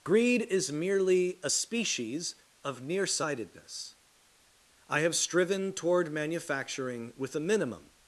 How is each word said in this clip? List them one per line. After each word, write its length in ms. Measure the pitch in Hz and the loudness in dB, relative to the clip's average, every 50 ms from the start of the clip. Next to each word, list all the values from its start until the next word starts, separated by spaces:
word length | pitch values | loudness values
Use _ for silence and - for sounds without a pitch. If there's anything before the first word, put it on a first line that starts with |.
| _ | _
Greed 380 | - 185 226 240 247 247 240 | 6 6 6 6 6 4 2
is 300 | 226 233 190 190 151 147 | 2 2 0 0 0 0
merely 680 | 147 151 170 190 196 196 190 185 185 180 180 180 180 - - | -2 -2 0 0 2 2 4 4 4 4 4 0 -2 -4 -2
a 80 | 139 | -2
species 840 | - - - - 220 233 214 - - - 120 107 127 165 170 - - - - _ _ _ - | 0 0 -2 -2 -2 -2 0 -2 -2 -4 -4 -4 -4 -6 -6 -8 -10 -12 -20 _ _ _ -8
of 180 | 143 131 120 | -8 -8 -6
nearsightedness. 1160 | 127 143 175 196 196 170 - - 165 156 143 120 107 85 - 90 87 - - - - - - _ _ _ _ _ _ _ _ _ _ _ _ _ _ _ _ _ _ - | -6 -4 -2 0 0 0 0 -2 -2 -2 -2 -4 -6 -10 -10 -20 -18 -14 -14 -12 -12 -14 -16 _ _ _ _ _ _ _ _ _ _ _ _ _ _ _ _ _ _ -2
I 120 | 143 147 | 0 2
have 140 | 156 170 156 | 2 2 2
striven 580 | - - - - 175 180 170 196 190 190 196 190 | 0 -2 2 4 2 4 4 0 -2 -2 -4 -4
toward 360 | - 160 170 180 180 170 151 151 | -2 2 2 4 4 2 0 -2
manufacturing 1000 | 156 151 151 165 165 - - 143 135 127 - - - 131 127 123 120 117 120 - | -4 -4 -2 -4 -6 -4 -4 -4 -4 -4 -6 -6 -6 -6 -6 -6 -8 -10 -12 -8
with 180 | 131 135 127 - | -8 -8 -4 -4
a 60 | 156 | -4
minimum 480 | 151 180 220 208 165 123 101 80 - - _ _ _ | 0 0 2 2 2 -2 -4 -8 -12 -20 _ _ _